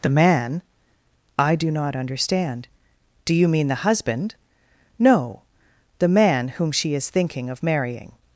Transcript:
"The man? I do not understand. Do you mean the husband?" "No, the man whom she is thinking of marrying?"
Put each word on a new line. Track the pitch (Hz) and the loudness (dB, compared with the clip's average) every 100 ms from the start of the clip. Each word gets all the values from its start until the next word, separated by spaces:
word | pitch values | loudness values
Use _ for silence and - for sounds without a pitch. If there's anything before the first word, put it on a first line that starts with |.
"The | 147 | 2
man? | 139 175 151 120 160 _ _ _ _ _ _ _ - | 4 4 2 -2 -8 _ _ _ _ _ _ _ -2
I | 143 | 0
do | 160 160 | 0 0
not | 151 143 | -2 -4
understand. | 131 131 135 - 185 170 120 - _ _ _ _ _ | -6 -8 -6 -2 -2 -2 -6 -12 _ _ _ _ _
Do | - | -2
you | 165 175 | 2 4
mean | 160 143 | 2 0
the | |
husband?" | 131 196 220 - 117 208 - _ _ _ _ _ - | 0 0 0 -2 -4 -6 -10 _ _ _ _ _ 2
"No, | 247 220 123 - _ _ _ _ _ _ | 4 4 0 -12 _ _ _ _ _ _
the | 175 | 2
man | 190 202 131 127 | 4 4 2 -4
whom | - 160 | -4 -2
she | 143 160 | -2 -2
is | 143 - | -2 -2
thinking | 185 175 139 123 | -2 -2 -6 -8
of | 127 | -4
marrying?" | 165 156 123 117 - _ _ | -2 -2 -4 -8 -14 _ _